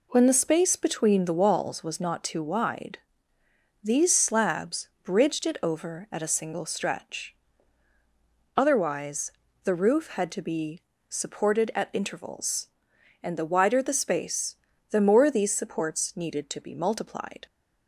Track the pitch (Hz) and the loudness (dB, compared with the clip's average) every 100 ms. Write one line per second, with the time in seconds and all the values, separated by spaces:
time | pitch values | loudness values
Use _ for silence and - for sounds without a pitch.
0 | _ 247 254 254 - 320 359 - 320 - | _ 6 6 4 2 2 2 2 -2 2
1 | 220 196 175 165 202 175 135 156 165 160 | 4 4 2 2 4 4 -2 -6 -8 -4
2 | 175 165 - 170 151 202 196 120 - - | -4 -4 -6 -6 -4 -2 -2 -4 -14 -18
3 | _ _ _ _ _ _ _ _ 208 254 | _ _ _ _ _ _ _ _ -2 2
4 | 349 - - 220 202 160 170 - - _ | 4 2 2 2 0 -2 -6 -10 -12 _
5 | - 185 294 - 330 302 170 160 170 165 | 0 2 2 2 -6 -4 -4 -4 -8 -12
6 | 196 170 156 - 160 165 160 - 170 - | -10 -8 -4 -4 -4 -8 -8 -4 -4 -4
7 | _ - - _ _ _ _ _ _ _ | _ -14 -14 _ _ _ _ _ _ _
8 | _ _ _ _ _ - 277 262 160 143 | _ _ _ _ _ 2 4 4 2 -4
9 | 143 147 - _ _ _ - 175 202 311 | -8 -8 -10 _ _ _ -4 0 2 2
10 | - - 175 - 170 160 156 165 _ _ | -2 -6 -4 -4 -6 -6 -6 -10 _ _
11 | _ - - - 208 208 220 - 190 - | _ -10 -10 -2 0 2 0 -2 -4 -4
12 | 202 - - - - - - _ _ _ | -6 -8 -14 -8 -6 -6 -10 _ _ _
13 | _ _ 175 165 160 180 196 254 269 277 | _ _ -6 -4 0 4 4 4 2 -2
14 | - 175 180 - - - _ _ _ 208 | 0 -2 -2 -6 -6 -10 _ _ _ 4
15 | 202 214 294 254 202 - 220 - 160 - | 8 8 8 4 0 -2 -4 -4 -4 -4
16 | - - 165 147 147 - - 123 175 220 | -6 -6 -6 -6 -8 -12 -12 -4 -2 -2
17 | 170 - - - - _ _ _ | -6 -10 -12 -14 -20 _ _ _